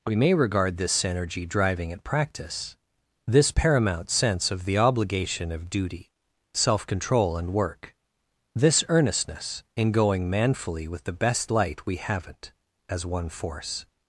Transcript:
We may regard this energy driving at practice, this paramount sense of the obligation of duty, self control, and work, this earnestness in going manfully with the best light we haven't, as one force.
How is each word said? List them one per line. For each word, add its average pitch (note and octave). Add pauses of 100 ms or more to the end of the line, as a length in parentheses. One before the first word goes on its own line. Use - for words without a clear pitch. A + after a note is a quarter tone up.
We A2
may C#3
regard G2
this F2+
energy F2+
driving F2+
at F2
practice, - (520)
this C#3
paramount G#2+
sense G2+
of F#2
the G2
obligation G2
of E2
duty, F#2 (440)
self -
control, G2
and F2
work, - (640)
this C#3+
earnestness B2 (140)
in A2
going G2
manfully F#2+
with E2+
the F#2+
best A2+
light G#2
we F#2
haven't, - (360)
as E2+
one F2
force. - (240)